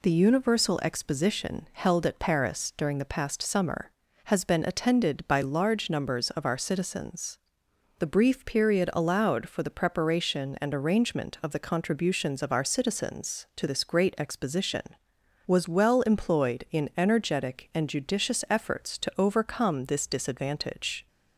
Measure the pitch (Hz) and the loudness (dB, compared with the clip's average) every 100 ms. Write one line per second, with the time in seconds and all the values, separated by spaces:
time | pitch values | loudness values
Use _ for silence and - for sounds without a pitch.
0 | 190 165 196 262 254 233 - 180 165 - | 4 6 6 6 4 2 2 0 -2 -4
1 | - 139 185 - - - - - 185 175 | -4 0 0 0 -6 -8 -10 -2 2 2
2 | 160 - - 151 117 - - - 147 143 | 0 -2 0 2 0 -2 -8 -4 -4 -2
3 | 139 - 143 - - 202 175 - - _ | -4 -4 -6 -6 -2 0 0 -4 -8 _
4 | _ _ - 196 - 170 - - 247 247 | _ _ -2 0 2 0 0 0 2 4
5 | 190 135 - 139 135 156 208 220 - 151 | 2 -2 0 0 2 0 0 0 -2 -2
6 | 135 123 - - 135 127 - 190 175 - | -2 -4 -4 -4 -2 -4 -2 -2 -4 -6
7 | 60 170 - - _ _ _ _ _ _ | -10 -10 -12 -12 _ _ _ _ _ _
8 | 160 185 247 254 - 220 220 202 175 - | 0 4 4 2 -2 2 4 4 2 2
9 | 165 190 220 117 - - 151 - 175 - | 2 2 2 0 -2 -6 -6 -2 -2 0
10 | 160 170 - 147 135 139 143 143 147 208 | 0 0 0 -4 -6 -6 -4 -2 2 2
11 | 240 135 - - 151 147 - 165 - 147 | 2 -2 -8 -8 -6 -6 -4 -4 -2 0
12 | 170 185 160 135 143 127 135 - 240 - | 0 0 -2 -4 0 0 0 0 -2 -2
13 | - - - - - - 151 135 - 170 | -6 -6 -10 -10 -12 -6 -4 -4 0 2
14 | 185 - 147 - 135 170 - - - - | 2 0 -8 -6 -4 -2 -2 -6 -8 -20
15 | _ _ _ _ - 180 175 170 220 254 | _ _ _ _ 2 2 4 4 6 6
16 | 220 208 - 160 131 123 - 156 143 - | 4 2 4 2 2 0 -2 -2 -2 0
17 | 190 226 - 143 131 - - 160 151 151 | 2 2 2 -2 -2 -8 -6 -4 -2 -4
18 | 135 202 - 240 - 214 - - - - | -2 -2 -2 -4 0 -2 0 -6 -6 -6
19 | - - 202 220 220 - 220 143 127 147 | -4 0 2 2 -2 0 0 0 -2 -4
20 | - 131 - 131 139 147 - - - - | -2 -4 -4 -4 -4 -4 -6 -6 -8 -8
21 | - _ _ | -14 _ _